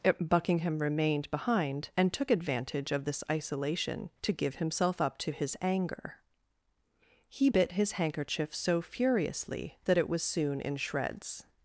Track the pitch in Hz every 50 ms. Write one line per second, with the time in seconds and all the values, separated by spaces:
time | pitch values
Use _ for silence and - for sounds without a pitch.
0 | - 190 170 - 175 160 175 175 170 - 175 165 165 175 156 156 151 147 147 156
1 | 156 156 151 147 147 - - 147 - 240 233 202 160 139 135 143 - - _ -
2 | 185 185 - - 277 - 262 165 175 156 131 120 127 - - 143 139 - 147 143
3 | 139 147 139 - - - 156 156 - - 151 139 139 143 165 - - - - -
4 | - - _ _ - - 180 - - 143 - - 165 160 - - 180 180 180 -
5 | 160 135 - - - 170 143 - 147 131 - - - 185 190 190 185 - - -
6 | - - - _ _ _ _ _ _ _ _ _ _ _ _ _ _ _ _ _
7 | _ _ _ _ _ _ - - 277 277 - 185 180 - 175 190 208 202 - -
8 | 170 156 - 156 147 - - - 151 151 - - - 180 175 170 170 - - -
9 | 247 262 254 208 160 - - - - - 131 - - - - _ _ - 180 175
10 | 156 - 165 165 - - - 170 151 143 143 139 - 139 143 139 - - - 139
11 | 127 - - - - - - - - _ _ _